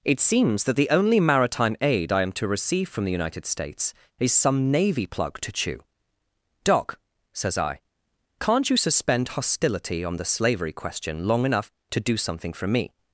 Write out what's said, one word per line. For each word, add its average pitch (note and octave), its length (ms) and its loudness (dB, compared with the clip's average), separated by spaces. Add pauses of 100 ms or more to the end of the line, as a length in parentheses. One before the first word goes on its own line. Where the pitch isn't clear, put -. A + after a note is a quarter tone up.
It C3+ 160 2
seems G3+ 440 2
that B2+ 120 0
the C#3 140 2
only G#3 300 4
maritime C3 600 2
aid G2+ 320 0
I F#2+ 120 2
am F#2 100 -2
to - 140 -4
receive F3 420 -2
from G#2 160 -2
the F#2 60 0
United E2+ 340 -4
States - 480 -6 (260)
is B2+ 140 0
some C3+ 380 2
navy D3+ 340 0
plug D#2 360 -6
to - 100 -8
chew. - 320 -6 (800)
Doc,' - 360 2 (340)
says F#2 220 -4
I, D2 260 -4 (580)
'can't B3+ 320 2
you B3+ 60 2
suspend C3 640 0
hostility F#2 640 -2
on F2 140 -4
the E2+ 80 -6
slavery F#2 480 0
question E2 560 -6
long A#2 160 4
enough B2 260 0 (200)
to A#2 100 0
do A2+ 160 0
something E2+ 380 -6
for - 120 -6
me?' A2 280 0 (200)